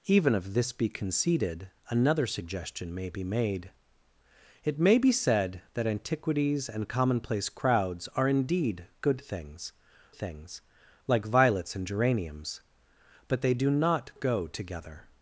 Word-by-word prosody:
Even 195 Hz, -, +5 dB
if 95 Hz, -4 st, -1 dB
this 120 Hz, +5 st, 0 dB
be 115 Hz, -2 st, -1 dB
conceded, 95 Hz, -, 0 dB, 0.2 s
another 135 Hz, +5 st, +3 dB
suggestion 85 Hz, -3 st, -6 dB
may 95 Hz, 0 st, -6 dB
be 95 Hz, 0 st, -7 dB
made. 95 Hz, -2 st, -2 dB, 0.9 s
It 150 Hz, 0 st, -2 dB
may 195 Hz, +7 st, +8 dB
be 260 Hz, +1 st, +6 dB
said 100 Hz, -, +1 dB
that 115 Hz, -1 st, -2 dB
antiquities 145 Hz, +4 st, -1 dB
and 110 Hz, -2 st, -5 dB
commonplace 120 Hz, -4 st, 0 dB
crowds 95 Hz, -9 st, 0 dB
are 130 Hz, 0 st, +3 dB
indeed 135 Hz, -, 0 dB, 0.2 s
good 135 Hz, -3 st, +1 dB
things 85 Hz, -, -9 dB, 0.4 s
things, 75 Hz, +3 st, -10 dB, 0.4 s
like 115 Hz, -4 st, +2 dB
violets 110 Hz, -7 st, +4 dB
and 95 Hz, -2 st, -5 dB
geraniums; 100 Hz, -8 st, -1 dB, 0.7 s
but 130 Hz, 0 st, -1 dB
they 130 Hz, -2 st, +3 dB
do 135 Hz, +3 st, +1 dB
not 150 Hz, -1 st, +2 dB
go 120 Hz, -10 st, 0 dB
together. 85 Hz, -3 st, -10 dB
115 Hz, 135 wpm, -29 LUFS, 95-135 Hz, 0.9 s, may